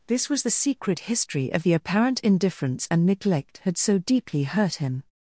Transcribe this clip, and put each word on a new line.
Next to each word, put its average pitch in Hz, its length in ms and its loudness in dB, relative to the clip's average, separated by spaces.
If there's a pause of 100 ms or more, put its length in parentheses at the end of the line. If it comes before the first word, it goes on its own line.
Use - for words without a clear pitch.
This 247 220 -2
was 285 140 -2
the 233 100 -2
secret - 500 -2
history 147 520 -4
of 165 120 -2
the 175 100 4
apparent 220 480 0
indifference 180 680 0
and 170 160 4
neglect 190 560 0
had 180 160 -2
so 202 200 2
deeply 175 440 0
hurt 175 320 0
him. 135 300 -4 (180)